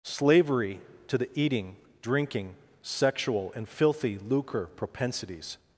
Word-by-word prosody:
Slavery 140 - +4 0.3
to - - +1
the 125 - -3
Eating, 120 -11 -1 0.2
Drinking, 125 -7 -1 0.3
Sexual 135 -8 0
and 110 -3 -8
Filthy 150 -8 +2
Lucre 135 +8 -2
Propensities. 105 - -6
125 Hz, 105 wpm, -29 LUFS, 100-140 Hz, 0.3 s, Slavery